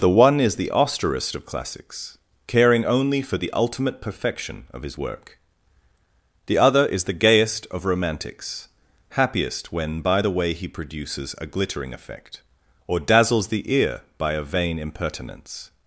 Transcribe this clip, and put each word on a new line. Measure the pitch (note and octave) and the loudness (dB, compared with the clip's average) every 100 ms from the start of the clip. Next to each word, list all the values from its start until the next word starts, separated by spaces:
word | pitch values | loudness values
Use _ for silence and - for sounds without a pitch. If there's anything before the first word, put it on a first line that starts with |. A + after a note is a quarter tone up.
The | F#2 | 6
one | G2 C3 C#3+ | 6 6 4
is | A#2+ | 0
the | F#2+ F2+ | 0 -2
austerest | A2+ C3+ - E2+ C2 - | 0 0 0 -2 -2 -4
of | - | -8
Classics, | - B1 B1+ - - - - - _ _ - | -8 -10 -8 -14 -16 -16 -16 -20 _ _ 0
caring | A#2+ A#2+ A#2 | 4 6 6
only | G#2+ B2 C#3 C#3 | 4 2 2 -2
for | - F#2 | -2 -4
the | F2 | -2
ultimate | - A#2 - C3 B2+ | -2 -2 -2 -4 -4
perfection | A2 - A#2+ - - G#1+ A1 | -10 -4 -4 -4 -10 -12 -14
of | B1 | -10
his | C#2 | -10
work. | C#2+ C2+ G1+ - _ _ _ _ _ _ _ _ _ _ _ - | -6 -8 -8 -16 _ _ _ _ _ _ _ _ _ _ _ -2
The | E2+ | 4
other | B2+ C3+ | 6 6
is | C#3+ F#2+ | 2 0
the | - | -4
gayest | F2+ G#2+ A2 A2 - - | 2 6 6 4 -2 -8
of | F2+ | -4
Romantics, | F#2+ F2+ F2 D#2 - - - - - _ _ _ _ | 0 0 0 -4 -10 -12 -14 -14 -16 _ _ _ _
happiest | - C3+ F#2+ D2 - - | 0 2 2 -2 -4 -6
when | E2+ D#2 D#2+ | -4 -2 -2
by | F2+ G2 | 2 2
the | G#2 | 2
way | F2+ E2+ | 0 -2
he | E2 F2 | -2 -8
produces | - D2 D#2 C#2+ - C2+ - | -8 -10 -8 -8 -8 -10 -10
a | D#2 | -8
glittering | F2+ G2 D2 C2 A#1 | -4 -2 -4 -8 -12
effect, | - G#1 - - _ _ _ _ - | -14 -16 -16 -20 _ _ _ _ -2
or | F2 | -2
dazzles | D2+ A2+ A2+ A#2 G2 | 6 6 6 2 0
the | G#2+ - | -4 0
ear | C#3 E2+ A1+ _ _ | 0 0 -2 _ _
by | D#2 | -2
a | D#2 | -2
vain | C#2+ F2+ F2 D#2+ | -2 -2 0 -2
impertinence. | D2+ - E2 - B1 G1+ - - - _ | -6 -4 -6 -6 -12 -14 -16 -18 -18 _